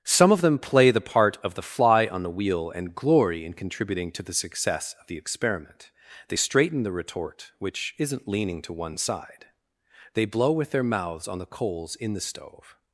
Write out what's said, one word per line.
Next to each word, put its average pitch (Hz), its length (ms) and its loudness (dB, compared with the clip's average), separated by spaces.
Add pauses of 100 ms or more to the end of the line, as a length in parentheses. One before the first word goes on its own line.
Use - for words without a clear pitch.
Some - 280 6
of 196 100 4
them 156 180 4
play 131 320 6
the 110 100 2
part 104 420 4
of 92 120 -4
the - 60 -6
fly 113 460 4
on 92 160 -6
the 87 60 -4
wheel 87 420 -2
and 87 240 -8
glory 104 500 2
in 87 80 -10
contributing 90 600 -6
to - 100 -10
the - 100 -10
success - 680 -4
of - 80 -20
the 87 100 -10
experiment. - 760 -6 (360)
They 101 100 -4
straighten 143 480 2
the 101 80 -2
retort, 87 680 -8
which - 380 -8
isn't 139 300 -4
leaning 98 360 -2
to 87 100 -12
one 82 240 -8
side; - 500 -8 (680)
they 110 120 2
blow 117 260 2
with 160 200 -2
their 135 120 0
mouths 90 440 -4
on 92 100 -6
the 90 80 -8
coals 85 500 -6
in 110 180 -6
the 95 80 -6
stove. - 540 -14 (180)